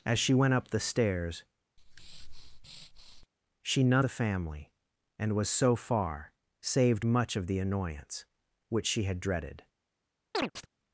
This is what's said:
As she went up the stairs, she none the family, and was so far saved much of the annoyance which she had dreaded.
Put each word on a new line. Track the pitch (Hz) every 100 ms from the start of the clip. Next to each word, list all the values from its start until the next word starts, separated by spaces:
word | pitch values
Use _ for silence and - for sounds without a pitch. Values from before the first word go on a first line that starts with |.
As | - 120
she | -
went | 131 135
up | 127 -
the | 110
stairs, | - - 110 92 85 82 - _ _ - - - - - - - - - - - - - - - - _ _ _
she | - -
none | 127 127
the | 131
family, | - 110 95 80 73 73 _ _ _ _ -
and | 107 104
was | 104
so | - 131 117
far | - 113 87 76 78 _ _ _
saved | - 139 123 107
much | 117 120 113 107
of | 90
the | 95
annoyance | 95 98 87 76 - - - _ _ _ _
which | 113 -
she | 120
had | 98 90
dreaded. | 95 87 69 69 _ _ _ _ _ _ _ - 233 - - _ _